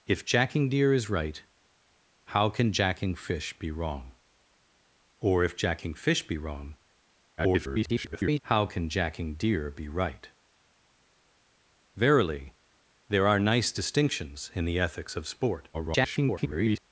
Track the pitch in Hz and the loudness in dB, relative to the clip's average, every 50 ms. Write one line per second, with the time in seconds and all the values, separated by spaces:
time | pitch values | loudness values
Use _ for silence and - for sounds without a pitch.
0 | _ - 101 - - - - 120 127 127 - 151 143 131 131 139 139 139 135 131 | _ 0 -2 -2 0 2 4 4 4 4 2 0 2 2 2 4 4 4 4 2
1 | 110 101 104 85 78 78 78 - - _ _ _ _ _ _ _ _ _ _ _ | 0 0 0 0 0 -2 -6 -10 -16 _ _ _ _ _ _ _ _ _ _ _
2 | _ _ _ _ _ - - 104 104 107 - - 123 113 92 - 98 92 92 - | _ _ _ _ _ -2 2 2 2 4 2 2 2 2 4 2 2 2 0 0
3 | 101 95 87 - - - 87 76 - - - _ - 80 78 80 82 80 73 69 | -2 -4 -4 -4 -4 -6 -6 -4 -4 -10 -10 _ -6 -6 -4 -4 -4 -4 -4 -6
4 | 64 65 - _ _ _ _ _ _ _ _ _ _ _ _ _ _ _ _ _ | -10 -14 -20 _ _ _ _ _ _ _ _ _ _ _ _ _ _ _ _ _
5 | _ _ _ _ - 101 92 87 90 85 - - - 90 82 - - 85 76 - | _ _ _ _ 0 2 4 4 4 2 0 0 -2 -2 -2 -2 -6 -8 -8 -2
6 | - 156 165 - - - 85 76 76 78 73 71 73 73 73 _ _ _ _ _ | 0 0 0 0 -2 -4 -6 -6 -4 -8 -8 -8 -10 -14 -16 _ _ _ _ _
7 | _ _ _ _ _ _ _ - 82 95 92 90 - - 135 113 107 - 117 120 | _ _ _ _ _ _ _ 0 2 2 2 2 0 0 -2 -2 0 0 -2 -2
8 | - - - - 98 92 151 143 _ - 120 107 104 - - 90 85 80 - 95 | -2 -6 -6 -2 0 0 0 0 _ 2 2 2 2 0 -2 -4 -4 0 0 0
9 | 87 80 - - 85 78 76 76 113 110 107 80 73 73 69 71 76 76 76 87 | 0 0 -2 -6 -8 -6 -4 -2 0 0 0 0 -2 -6 -8 -10 -10 -6 -2 -2
10 | 92 80 - - - - _ _ _ _ _ _ _ _ _ _ _ _ _ _ | -2 -2 -4 -10 -20 -20 _ _ _ _ _ _ _ _ _ _ _ _ _ _
11 | _ _ _ _ _ _ _ _ _ _ _ _ _ _ _ _ _ _ _ 95 | _ _ _ _ _ _ _ _ _ _ _ _ _ _ _ _ _ _ _ 2
12 | 110 139 151 135 101 80 76 71 69 69 - _ _ _ _ _ _ _ _ _ | 4 4 6 4 4 2 -2 -6 -8 -14 -18 _ _ _ _ _ _ _ _ _
13 | _ _ 101 98 95 104 104 101 101 107 113 123 110 - - - 92 - - 147 | _ _ 2 4 4 4 4 4 4 4 4 2 2 0 -4 -4 -6 -2 0 0
14 | 147 139 - - 82 69 69 69 - - - 92 82 85 85 87 90 85 - - | 0 0 -2 -4 -8 -10 -12 -14 -16 -8 -4 -2 -2 0 0 0 0 0 -2 -8
15 | 82 - - 85 78 - - _ 131 117 90 76 - - - 80 80 78 82 - | -12 -8 -10 -10 -10 -10 -6 _ -2 -2 -2 -4 -8 -10 -8 -6 -4 0 2 2
16 | 127 - - - 143 131 98 82 - 80 76 78 104 113 104 - _ _ | 2 2 0 0 0 0 0 -2 -4 -4 -2 0 0 0 0 -2 _ _